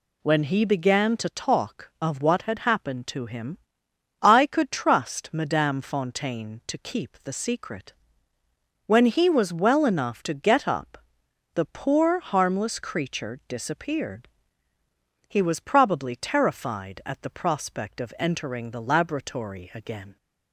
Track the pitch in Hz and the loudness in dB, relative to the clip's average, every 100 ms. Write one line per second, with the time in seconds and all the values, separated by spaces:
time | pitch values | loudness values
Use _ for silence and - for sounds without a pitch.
0 | _ _ 147 156 143 196 220 196 196 196 | _ _ 2 2 2 0 2 2 4 4
1 | 214 233 175 - - 208 104 - - _ | 4 0 -4 -4 0 0 0 -10 -20 _
2 | 165 135 147 175 - 220 - 220 - 127 | -4 0 2 2 0 -2 0 -2 -2 -8
3 | 123 139 117 117 117 180 _ _ _ _ | -8 -8 -8 -8 -10 -12 _ _ _ _
4 | _ _ 208 233 294 - 294 - 320 202 | _ _ 6 8 6 0 -2 -2 2 2
5 | 120 - - 160 156 156 147 135 - 143 | 0 -12 -8 -6 0 2 2 -2 -4 -4
6 | 127 - 139 117 110 110 - - - 233 | -4 -6 -8 -8 -10 -12 -12 -14 -8 -8
7 | 127 _ - 131 - 240 - 98 - _ | -8 _ -12 -8 -6 -6 -8 -14 -14 _
8 | _ _ _ _ _ _ _ _ - 226 | _ _ _ _ _ _ _ _ 2 6
9 | 247 302 359 302 185 165 202 294 285 175 | 6 4 4 4 2 2 4 4 4 2
10 | 120 117 - 143 202 269 - 95 - - | -2 -6 -8 -2 2 2 2 -4 -6 -20
11 | _ _ _ _ _ - 165 - - 294 | _ _ _ _ _ -4 -4 -4 2 4
12 | 330 359 - 190 185 190 220 - - 185 | 4 0 0 2 2 0 -4 -6 -6 -6
13 | 131 - 107 123 _ 123 - 156 - 311 | -6 -8 -8 -12 _ -10 -8 -8 -6 -4
14 | 139 101 _ _ _ _ _ _ _ _ | -4 -10 _ _ _ _ _ _ _ _
15 | _ _ _ 208 170 160 - 277 247 151 | _ _ _ 0 0 -2 2 4 4 2
16 | 127 123 - 294 233 - 131 104 95 95 | -4 -8 -2 2 2 0 -6 -6 -8 -12
17 | - 135 131 - 180 147 - - 104 - | -10 -8 -10 -4 -2 -2 -4 -8 -10 -8
18 | 120 - 165 165 143 123 117 117 113 156 | -10 -4 -2 -2 -4 -8 -8 -8 0 0
19 | 170 147 - 131 107 95 87 113 - 107 | 2 -4 -6 -8 -8 -10 -12 -14 -10 -12
20 | 101 98 _ _ _ | -12 -20 _ _ _